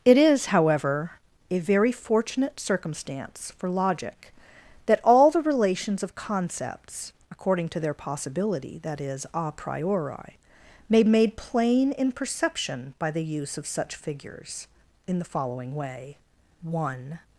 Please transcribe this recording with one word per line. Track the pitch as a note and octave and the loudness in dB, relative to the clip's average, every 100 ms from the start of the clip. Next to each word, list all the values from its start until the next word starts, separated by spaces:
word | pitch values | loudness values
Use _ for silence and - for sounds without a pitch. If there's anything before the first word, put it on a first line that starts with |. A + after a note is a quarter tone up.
It | B3+ B3+ | 8 8
is, | D#4 C#4 - | 8 4 2
however, | G3 D#3+ D3+ C#3 C#3+ E3+ - _ _ _ | 4 4 2 0 -2 -4 -12 _ _ _
a | F3+ | -4
very | D#3+ G3 A#3 | 2 2 2
fortunate | A#3+ - A3 A#3 - C4+ - | 0 0 0 0 -4 -4 -4
circumstance | - F#3 D#3+ D3+ - C3+ - - - | -4 -2 -2 -8 -8 -10 -10 -12 -16
for | - F#3 | -8 -4
logic | F#3 F#3+ E3+ - - - - - - - - - | 0 0 -2 -6 -14 -20 -20 -20 -20 -20 -10 2
that | A3 | 4
all | A3 B3 D4 | 8 8 8
the | E4 | 6
relations | D#4 C#4 G3+ F#3 - G3 | 2 2 2 0 -4 -4
of | F#3+ | -4
concepts, | - - G3 F3 - B2+ - - - - _ _ | -8 -4 -4 -4 -6 -8 -10 -14 -14 -14 _ _
according | - G3 F3+ E3 | -6 0 0 0
to | E3 | -4
their | D#3 | -4
possibility, | D3+ - C#3 - C#3 G#3+ D#3+ B2 D#3+ | -4 -8 -8 -6 -4 -2 -4 -6 -10
that | D#3+ D3 | -8 -6
is, | C#3 C3+ - | -6 -8 -6
a | E3 D#3+ | -6 -6
priori, | - - C3+ E3+ G3+ C#3+ - - _ _ - - - - | -8 -8 -4 -2 -2 -4 -10 -16 _ _ -20 -20 -20 2
may | A3 A3 | 4 6
made | A3 A3 - | 6 4 0
plain | - A#3+ A#3 B3 C4+ | -4 0 2 4 2
in | D4 C4 | 0 -2
perception | - C4 - E4 - - C3+ C3 - | -2 -8 -2 -4 -2 -6 -8 -10 -4
by | D#3+ | -4
the | D#3+ | -2
use | D#3+ D3+ C#3+ - | -4 -6 -6 -8
of | - | -8
such | - - - | -6 -6 -8
figures, | - C#3+ - - - - - _ _ _ - | -10 -10 -12 -16 -14 -16 -16 _ _ _ -4
in | F3+ | -4
the | |
following | E3+ D#3+ C3 B2+ B2+ | -2 -4 -4 -6 -8
way: | D3 C#3 B2+ C3 C#3+ _ _ _ _ | -8 -8 -10 -16 -20 _ _ _ _
(one.) | E3 E3 D3 B2+ C3 E3 _ | -6 -4 -4 -6 -12 -14 _